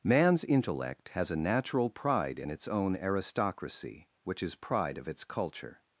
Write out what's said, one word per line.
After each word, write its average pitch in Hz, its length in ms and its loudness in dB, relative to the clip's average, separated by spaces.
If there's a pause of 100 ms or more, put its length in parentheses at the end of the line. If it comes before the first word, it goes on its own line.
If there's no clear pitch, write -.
Man's 170 420 6
intellect 71 640 0
has 92 200 0
a 85 60 0
natural 120 560 0
pride 82 480 -2
in 73 100 -6
its 78 180 -8
own 98 280 0
aristocracy, 95 1120 -4 (140)
which - 180 -4
is 87 140 -4
pride 82 420 -2
of 67 100 -10
its 78 160 -8
culture. - 600 -8 (160)